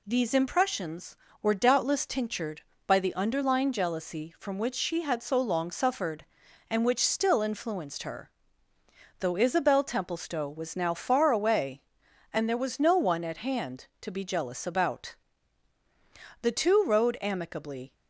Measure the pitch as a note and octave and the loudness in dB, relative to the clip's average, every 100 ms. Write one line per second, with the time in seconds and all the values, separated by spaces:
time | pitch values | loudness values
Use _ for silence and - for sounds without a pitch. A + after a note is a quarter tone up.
0 | G3+ B3 A#3+ C4+ C4 - G4 - E3+ E3+ | 0 0 2 2 2 2 0 -2 -6 -8
1 | - - _ _ G#3+ G3 A#3+ C4+ B3+ C#4+ | -12 -20 _ _ -2 4 4 4 4 0
2 | - - A#3 - D#3 D#3 _ _ - G3 | -2 -4 -4 -4 -6 -8 _ _ 2 2
3 | F3+ - G#3 C4+ C4+ C4 C4+ A#3+ F3 D#3+ | 2 0 -2 0 0 2 0 0 -2 -2
4 | - D#3+ D#3+ _ - F#3+ A#3 B3+ - E4 | -6 -10 -10 _ -8 -4 -4 -4 -4 -2
5 | D#4 A#3+ - B3 B3 E3 E3+ - B3+ - | -2 -4 0 0 2 0 -2 -2 -2 0
6 | E3+ D#3 - _ _ - _ A3+ A#3 B3 | -6 -6 -14 _ _ -20 _ 0 0 2
7 | - - F#4+ B3+ G#3+ G#3+ A#3+ G3+ C#3+ - | 0 2 2 2 2 -4 -6 -6 -8 -8
8 | D3+ A#2+ - _ _ _ _ _ _ _ | -8 -10 -14 _ _ _ _ _ _ _
9 | - _ F#3 F3+ A#3+ E4 C#4+ C#4 C#4 A3 | -20 _ -2 2 2 4 4 4 2 -4
10 | F3 E3+ - D#3+ C#3+ D#3 D#3+ F#3 F3 E3+ | -4 -8 -4 -4 -4 -6 -8 -2 -2 -2
11 | - C4+ D#4 A3 G#3+ G#3 C#3 C3 _ _ | 2 4 4 4 2 2 0 -8 _ _
12 | _ _ _ A3 A3+ A#3+ B3+ - D#4 F#4 | _ _ _ -2 0 0 -2 2 4 6
13 | G#3+ E3 E3 E3 B3+ B3+ C#3 B2+ - _ | 4 0 -2 -6 -4 -4 -4 -8 -16 _
14 | - F#3+ F#3 F3+ B2+ B2 F3+ F3+ E3+ A#2 | -8 -8 -4 -2 -4 -6 -4 0 0 -2
15 | - - _ _ _ _ _ _ _ _ | -12 -18 _ _ _ _ _ _ _ _
16 | _ - - - A#3 A3+ F4 G#4 F4+ G#3+ | _ -20 -20 -2 -2 2 4 4 6 4
17 | A#3+ - G3+ F#3 E3+ D#3 D3 C3+ C3 _ | 4 0 -4 -4 -6 -8 -8 -10 -10 _